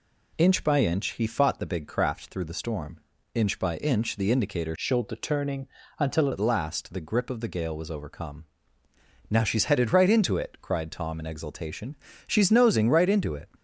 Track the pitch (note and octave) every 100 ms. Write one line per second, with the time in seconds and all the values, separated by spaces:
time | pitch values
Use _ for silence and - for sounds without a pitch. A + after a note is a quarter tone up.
0 | _ _ _ - F3+ F#3 - D3 G2 F2+
1 | - - A2+ - C#3 - E2+ E2+ D2 -
2 | E2 D2+ - F#2+ D#2+ E2+ A#2 G#2 D2+ E2+
3 | _ _ _ A#2 G#2 - F#2 E2 D3+ A2
4 | A2+ - G2 B2+ G#2+ F2 D#2+ E2 - B2
5 | A2+ A2 - D3 C#3+ C3+ - - - -
6 | C#3 - C#3+ F#2 A2 A2 D#2 - - F2+
7 | D#2+ A2+ - A#2 A2+ F2 E2 D#2 D#2+ D#2
8 | D2 - D#2+ D2 - _ _ _ _ _
9 | _ _ - A2 A2 A2+ - D3 A#2+ F3+
10 | F#3 A3+ F3+ F2+ D2+ - - E2+ D#2+ -
11 | E2 D#2+ D#2+ D#2 D#2+ - D#2+ - A#2 D3+
12 | - - - - F#3+ A3+ B3 A#2+ A2 D#3+
13 | F3+ G#3 G2 D2 - _